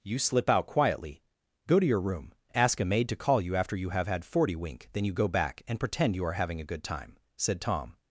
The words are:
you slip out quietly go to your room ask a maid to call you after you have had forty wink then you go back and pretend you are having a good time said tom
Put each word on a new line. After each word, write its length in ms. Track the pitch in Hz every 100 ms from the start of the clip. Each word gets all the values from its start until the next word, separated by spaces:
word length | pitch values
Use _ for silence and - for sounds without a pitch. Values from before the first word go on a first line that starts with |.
you 160 | 98 123
slip 300 | - 127 120
out 180 | 104 -
quietly 540 | - 135 78 80 69 _ _ _ _ -
go 120 | 180
to 60 |
your 160 | 175 104
room 320 | 95 85 65 _ _
ask 260 | 123 123 -
a 60 |
maid 240 | 92 107 120
to 60 |
call 260 | 113 - 127
you 140 | 87
after 200 | 92 92
you 140 | 98 92
have 180 | 92 90
had 180 | 90
forty 300 | - 170 147
wink 340 | 82 82 62 -
then 120 | 107
you 80 | 104
go 140 | 92 104
back 340 | 92 73 - -
and 120 | 117
pretend 360 | 127 - 143
you 100 | 92
are 80 | 87
having 260 | 98 87 82
a 60 |
good 180 | 76 80
time 340 | - 73 53 - _ -
said 240 | - 87
tom 340 | - 85 60 - _